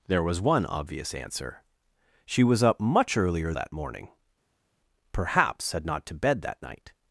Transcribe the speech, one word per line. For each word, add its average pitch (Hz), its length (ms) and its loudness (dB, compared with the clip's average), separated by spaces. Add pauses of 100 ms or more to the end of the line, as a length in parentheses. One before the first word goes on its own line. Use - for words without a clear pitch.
There 90 160 2
was 85 180 0
one 127 240 2
obvious 76 480 -6
answer. - 500 -10 (640)
She - 180 4
was 120 200 6
up 117 160 6
much 151 380 2
earlier 85 360 0
that 69 200 -6
morning, 67 360 -10 (1040)
perhaps - 600 0
had 80 140 -4
not 76 200 -6
to - 80 -10
bed 123 280 0
that - 200 -10
night. - 300 -16 (180)